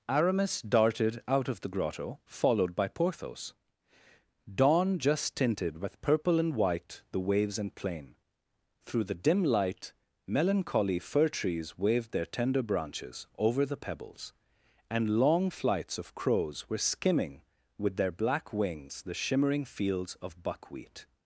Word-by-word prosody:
Aramis 185 +8 +3
darted 110 +1 +3
out 135 0 +2
of - - -4
the - - -5
grotto, - - -4
followed 90 -1 +2
by 100 -2 +1
Porthos. 170 - -3 1.0
Dawn 170 - +4
just 145 +2 +1
tinted 105 - 0
with 100 +4 -8
purple 155 +3 +3
and 165 -2 +1
white 90 -6 -1
the - - -1
waves 100 +2 +1
and 100 -1 -5
plain; 80 -10 -7 0.7
through 115 - -1
the 100 -1 -4
dim 165 - +3
light, 100 - 0 0.3
melancholy 160 - +2
fir 145 - +3
trees 80 - -3
waved 110 +4 +1
their 85 - 0
tender 130 +5 0
branches 80 - -4
over 120 +6 +3
the 140 0 -3
pebbles, - - -9 0.6
and 110 -1 +1
long 170 +8 +4
flights - - -1
of - - -11
crows 75 -4 -1
were - - -3
skimming 70 0 +1 0.3
with 100 -2 -1
their 95 - +1
black 115 - -1
wings 85 - -4
the - - -7
shimmering 140 +1 +1
fields 95 -6 -3
of 85 +2 -12
buckwheat. - - -9
110 Hz, 140 wpm, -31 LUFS, 95-145 Hz, 1.0 s, Dawn